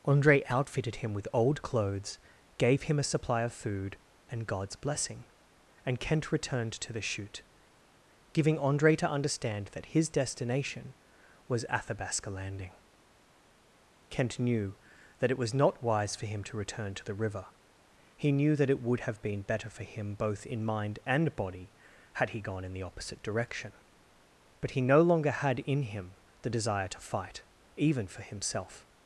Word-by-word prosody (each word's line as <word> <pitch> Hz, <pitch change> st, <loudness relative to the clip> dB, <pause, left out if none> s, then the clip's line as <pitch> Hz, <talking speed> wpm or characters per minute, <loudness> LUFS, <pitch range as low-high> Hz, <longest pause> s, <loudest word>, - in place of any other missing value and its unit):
Andre 140 Hz, 0 st, +8 dB
outfitted 125 Hz, -3 st, 0 dB
him 115 Hz, -3 st, -4 dB
with 100 Hz, 0 st, -5 dB
old 130 Hz, +5 st, +4 dB
clothes, 100 Hz, -4 st, -2 dB, 0.4 s
gave 130 Hz, +3 st, +5 dB
him 155 Hz, -2 st, +2 dB
a 145 Hz, -, +2 dB
supply 120 Hz, -3 st, +1 dB
of 120 Hz, 0 st, -2 dB
food 100 Hz, -4 st, -5 dB, 0.3 s
and 115 Hz, -2 st, -6 dB
God's 95 Hz, 0 st, -4 dB
blessing. -, -, -2 dB, 0.6 s
And 125 Hz, -2 st, 0 dB
Kent 155 Hz, -1 st, 0 dB
returned 125 Hz, -7 st, -1 dB
to -, -, -6 dB
the 110 Hz, -, -5 dB
Chute, 100 Hz, +1 st, -4 dB, 0.9 s
giving 155 Hz, 0 st, +5 dB
Andre 145 Hz, +3 st, +6 dB
to 175 Hz, -, +1 dB
understand 130 Hz, -8 st, -1 dB
that -, -, -11 dB
his 160 Hz, 0 st, +5 dB
destination 135 Hz, -2 st, -2 dB, 0.5 s
was -, -, -1 dB
Athabasca -, -, -2 dB
Landing. 95 Hz, -1 st, -8 dB, 1.4 s
Kent 120 Hz, -4 st, -1 dB
knew 110 Hz, -5 st, 0 dB, 0.4 s
that 125 Hz, +1 st, +3 dB
it 130 Hz, -, +1 dB
was 120 Hz, -2 st, -1 dB
not 135 Hz, -2 st, +4 dB
wise 105 Hz, -3 st, +2 dB
for 115 Hz, -, -8 dB
him 105 Hz, -2 st, -6 dB
to 105 Hz, +3 st, -9 dB
return 100 Hz, 0 st, -5 dB
to -, -, -8 dB
the 105 Hz, -, -6 dB
river. 105 Hz, -2 st, -3 dB, 0.7 s
He 145 Hz, -, +2 dB
knew 150 Hz, +2 st, +5 dB
that 145 Hz, -2 st, +4 dB
it 135 Hz, -2 st, +3 dB
would 120 Hz, +1 st, +1 dB
have 115 Hz, -3 st, -5 dB
been 100 Hz, -3 st, -3 dB
better 110 Hz, +1 st, -2 dB
for 100 Hz, -, -11 dB
him 105 Hz, -2 st, -8 dB
both 105 Hz, -2 st, -2 dB
in 120 Hz, -5 st, -5 dB
mind 105 Hz, -1 st, -2 dB
and 145 Hz, +4 st, +3 dB
body 90 Hz, -3 st, -6 dB, 0.4 s
had -, -, +1 dB
he 115 Hz, -2 st, -7 dB
gone 95 Hz, -2 st, -7 dB
in 95 Hz, 0 st, -9 dB
the 95 Hz, -, -7 dB
opposite 90 Hz, -, -9 dB
direction. 115 Hz, +2 st, -3 dB, 0.9 s
But -, -, -4 dB
he 135 Hz, -, +1 dB
no 140 Hz, +5 st, +9 dB
longer 165 Hz, -4 st, +6 dB
had 140 Hz, -1 st, +1 dB
in 140 Hz, 0 st, 0 dB
him 100 Hz, -4 st, -9 dB, 0.3 s
the 125 Hz, -, -3 dB
desire 105 Hz, -5 st, 0 dB
to -, -, -8 dB
fight, -, -, -6 dB, 0.3 s
even 140 Hz, -9 st, +2 dB
for 85 Hz, -, -13 dB
himself. -, -, -5 dB
115 Hz, 165 wpm, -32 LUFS, 105-140 Hz, 1.4 s, no